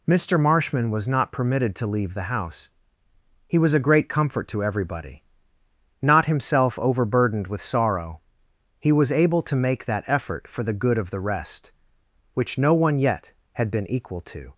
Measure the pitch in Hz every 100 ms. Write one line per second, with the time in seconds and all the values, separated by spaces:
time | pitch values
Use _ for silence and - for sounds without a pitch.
0 | - 180 - 165 147 160 - 131 117 107
1 | 107 131 - - 123 135 120 92 107 104
2 | 95 95 90 120 85 - - _ _ _
3 | _ _ _ _ _ 170 160 147 131 156
4 | 151 151 147 120 - 104 104 101 87 82
5 | 71 67 _ _ _ _ _ _ _ _
6 | 139 156 156 151 - 143 127 - 127 127
7 | 113 123 123 107 92 101 - 123 113 92
8 | 82 82 _ _ _ _ _ _ 147 151
9 | 135 143 170 170 - 135 127 131 - 104
10 | - 139 - 82 - - 110 104 123 113
11 | 90 98 98 95 71 - - _ _ _
12 | _ _ _ - 117 - 143 165 160 143
13 | 131 90 - _ _ - 113 107 101 120
14 | - 90 - 80 65